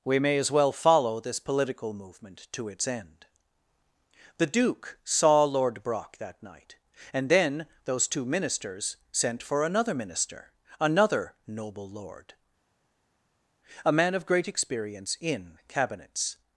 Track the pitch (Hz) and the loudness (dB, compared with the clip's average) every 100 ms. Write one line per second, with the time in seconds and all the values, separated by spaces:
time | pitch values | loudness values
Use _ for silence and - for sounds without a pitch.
0 | - 135 143 143 120 147 143 - 165 160 | 2 2 4 2 2 4 2 4 6 6
1 | 117 113 127 - - 139 131 123 113 104 | 4 -2 -6 -8 -2 0 0 -2 -8 -8
2 | 95 - 101 87 - - 110 95 131 120 | -14 -16 -20 -18 -14 -8 -8 -4 -4 -4
3 | 82 _ - _ _ _ _ _ _ _ | -10 _ -20 _ _ _ _ _ _ _
4 | _ _ - - 160 233 247 - - - | _ _ -20 -2 0 2 2 0 -12 -16
5 | - - 156 151 147 135 127 107 120 110 | -4 4 6 6 6 2 0 -2 -4 -6
6 | - - 101 - 101 78 - - _ - | -6 -12 -14 -12 -18 -18 -20 -20 _ -20
7 | - 135 131 180 160 147 160 _ - 127 | -6 -4 4 4 4 -2 -10 _ -6 -2
8 | - 147 123 170 151 - 104 95 - - | -2 -2 -2 -2 -2 -4 -6 -6 -8 -8
9 | _ - 127 117 - 143 156 202 233 147 | _ -2 -2 -2 -4 0 0 0 0 -4
10 | 98 80 - - - _ _ - 156 165 | -6 -4 -6 -6 -20 _ _ -2 2 4
11 | 214 123 90 _ - 110 107 101 98 104 | 4 2 -2 _ -12 -10 -10 -10 -12 -12
12 | 95 - - - _ _ _ _ _ _ | -12 -14 -20 -20 _ _ _ _ _ _
13 | _ _ _ _ _ _ _ - 165 156 | _ _ _ _ _ _ _ -2 2 2
14 | 175 185 156 180 175 - - 120 104 101 | 2 -2 0 0 0 -4 -4 -4 -6 -8
15 | 98 - 165 123 87 80 - - - 101 | -8 -6 -4 -4 -8 -20 -6 -2 -2 -2
16 | 71 - - - _ | -10 -6 -6 -8 _